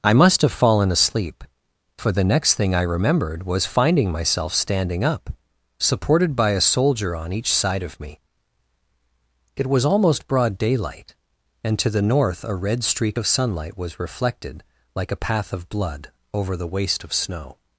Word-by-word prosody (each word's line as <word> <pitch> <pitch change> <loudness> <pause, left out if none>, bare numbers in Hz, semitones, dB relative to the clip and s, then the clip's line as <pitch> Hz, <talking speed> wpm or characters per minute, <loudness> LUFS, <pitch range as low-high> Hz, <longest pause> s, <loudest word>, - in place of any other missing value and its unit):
I 105 0 +5
must 180 +10 +7
have 150 - +4
fallen 105 -5 +3
asleep; 85 -5 +1 0.5
for - - -2
the 100 - 0
next 105 +11 +4
thing 95 -3 -1
I 90 - +2
remembered 90 - -1
was 95 0 -1
finding 125 - +2
myself 85 0 -1
standing 95 -3 -1
up, - - -2 0.5
supported 160 - +2
by 115 -3 +2
a 95 -4 +4
soldier 120 -10 +2
on 80 +2 -8
each 110 +6 0
side 95 -1 +1
of 85 - -11
me. 75 -1 -14 1.4
It 135 - -3
was 135 -1 +2
almost 175 -3 +2
broad 120 -7 0
daylight, 110 +2 -3 0.5
and 110 -1 -1
to 120 +3 0
the 105 -1 0
north 110 -4 +1
a 105 - -5
red 105 +6 -3
streak 110 +1 0
of 115 - -2
sunlight 95 - 0
was 85 -2 -9
reflected, 120 +8 -6 0.3
like - - -5
a - - -6
path 110 -2 -3
of 90 -2 -8
blood, 85 -11 -7 0.2
over 95 -2 -3
the 85 -1 -8
waste 95 -1 -2
of - - -17
snow. - - -3
105 Hz, 170 wpm, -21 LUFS, 90-125 Hz, 1.4 s, must